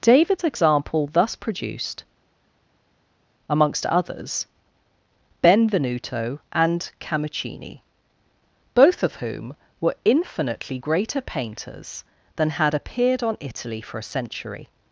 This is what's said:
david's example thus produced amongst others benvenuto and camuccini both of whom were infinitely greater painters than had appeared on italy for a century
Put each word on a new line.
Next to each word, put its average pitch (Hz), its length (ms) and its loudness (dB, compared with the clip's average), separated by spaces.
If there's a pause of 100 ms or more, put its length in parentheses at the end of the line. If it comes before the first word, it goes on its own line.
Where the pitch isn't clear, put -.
david's 311 420 6
example 156 680 2
thus 196 220 2
produced - 680 -8 (1400)
amongst 151 380 2
others - 640 -2 (920)
benvenuto 143 1000 2 (100)
and 170 480 0
camuccini - 800 -8 (960)
both 302 300 6
of 156 120 -2
whom 113 380 -8 (280)
were 165 140 0 (100)
infinitely 165 720 0
greater 165 440 -2
painters - 840 -10 (320)
than 156 140 2
had 151 220 0
appeared 247 520 0
on 226 160 -2
italy 113 420 -8
for - 160 -12
a 110 40 -6
century 110 680 -8 (220)